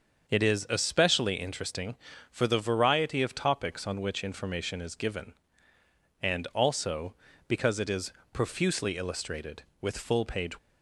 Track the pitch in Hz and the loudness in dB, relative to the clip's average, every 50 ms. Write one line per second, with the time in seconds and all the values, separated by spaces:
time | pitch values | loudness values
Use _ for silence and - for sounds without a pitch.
0 | _ _ _ _ _ _ 107 104 110 107 107 101 - - 113 107 - - - - | _ _ _ _ _ _ 2 4 6 4 4 2 0 -2 -2 0 0 0 4 4
1 | 165 175 - - 123 101 95 82 87 92 95 - 95 - - 98 92 104 120 _ | 6 6 4 2 2 0 -2 -2 -4 -6 -6 -6 -8 -6 -6 -6 -6 -6 -8 _
2 | - - - - - _ - - 123 113 117 110 104 117 117 113 120 127 143 156 | -16 -20 -20 -20 -20 _ -2 0 2 4 4 2 2 2 4 6 6 6 6 4
3 | 160 - - 135 131 123 - - - 139 143 - - 85 - - - 104 98 98 | 2 0 0 0 0 0 -2 0 2 2 2 2 -2 -6 -6 -4 -4 -4 -2 -2
4 | 98 98 95 - - 98 92 - - 95 90 85 - - 92 90 87 82 - _ | -2 -2 -2 -2 -4 -6 -6 -4 -4 -4 -2 -2 -4 -4 -6 -6 -8 -8 -8 _
5 | - 110 104 90 - - - _ _ _ _ _ _ _ _ _ _ _ _ _ | -4 -4 -4 -4 -10 -10 -18 _ _ _ _ _ _ _ _ _ _ _ _ _
6 | _ _ _ _ - 95 90 87 85 - - 110 120 147 143 - - 95 80 78 | _ _ _ _ 0 0 0 0 -2 -2 2 2 2 2 2 0 -2 -2 -2 -2
7 | 82 92 - _ - - - - _ _ 120 - - 120 104 104 104 104 98 92 | -4 -8 -10 _ -20 -20 -20 -20 _ _ -2 2 2 2 2 2 0 0 0 -2
8 | 90 - - - - _ - - 117 - - - 170 185 - - - 101 90 87 | -2 -8 -12 -18 -20 _ -2 -2 -2 -2 0 0 0 0 0 0 -2 -2 -2 -2
9 | 92 90 87 - - - 85 76 76 78 73 - - _ _ _ - 98 - - | -4 -4 -4 -6 -6 -6 -6 -6 -6 -10 -12 -14 -18 _ _ _ -4 -4 -4 -4
10 | - - 120 117 113 - - 98 87 85 - - _ _ _ _ | -2 0 2 2 2 0 -2 -4 -4 -4 -8 -12 _ _ _ _